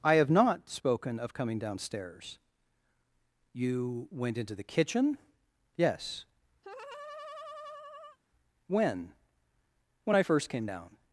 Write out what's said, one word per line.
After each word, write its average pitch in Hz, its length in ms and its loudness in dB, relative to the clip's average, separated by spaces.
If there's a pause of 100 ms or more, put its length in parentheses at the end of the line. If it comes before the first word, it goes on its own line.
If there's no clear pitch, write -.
"I 156 120 6
have 151 140 6
not 190 400 6
spoken 120 500 0
of 120 140 -6
coming 113 260 -2
downstairs." 95 760 -8 (1160)
"You 123 580 -2
went 123 260 -2
into 107 180 -4
the 98 80 -10
kitchen?" 262 540 2 (580)
"Yes." - 500 -2 (2500)
"When?" 135 460 -2 (920)
"When 208 140 2
I 196 80 6
first 156 280 2
came 113 180 -4
down." 90 340 -10 (140)